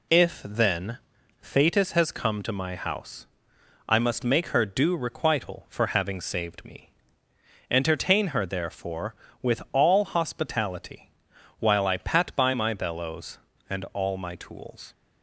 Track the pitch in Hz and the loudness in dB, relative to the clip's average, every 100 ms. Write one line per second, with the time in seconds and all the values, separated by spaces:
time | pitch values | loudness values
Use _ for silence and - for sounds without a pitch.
0 | _ 170 175 - 101 110 107 85 95 120 | _ 6 6 2 -6 2 2 2 -4 -8
1 | _ _ _ _ - 139 156 196 190 170 | _ _ _ _ -2 2 4 2 2 2
2 | 160 - 113 104 101 101 92 90 90 73 | 0 0 -2 -2 -4 -4 -6 -6 -6 -6
3 | - - - _ _ _ _ _ - 110 | -8 -18 -18 _ _ _ _ _ 0 2
4 | 120 - 123 143 - 127 107 110 156 170 | 2 0 0 0 2 0 0 2 0 0
5 | 123 - 156 156 - - - - 113 104 | -4 0 0 0 -2 -14 -12 -2 0 2
6 | 95 95 - 90 87 - - - _ _ | 0 -4 -4 -6 -6 -10 -18 -20 _ _
7 | _ _ _ _ _ _ _ 127 147 151 | _ _ _ _ _ _ _ 0 2 -2
8 | - 202 196 131 92 92 85 - 90 82 | 2 2 2 -2 -2 -2 -4 -6 -8 -4
9 | 104 _ - _ 123 113 - 135 156 196 | -6 _ -20 _ 0 0 0 2 4 4
10 | 196 175 160 - - 120 104 90 - - | 2 0 -2 -4 -2 -2 -2 -4 -12 -18
11 | _ _ _ _ - _ 110 104 98 92 | _ _ _ _ -20 _ 2 4 2 -2
12 | - 165 180 - 127 127 110 107 87 85 | 0 0 0 0 2 2 -2 -2 -4 -4
13 | 82 82 - - _ _ _ 95 - 98 | -6 -6 -12 -16 _ _ _ -6 -6 -4
14 | 95 95 90 87 - - - - - _ | -2 -2 -6 -8 -12 -12 -14 -14 -20 _
15 | _ _ | _ _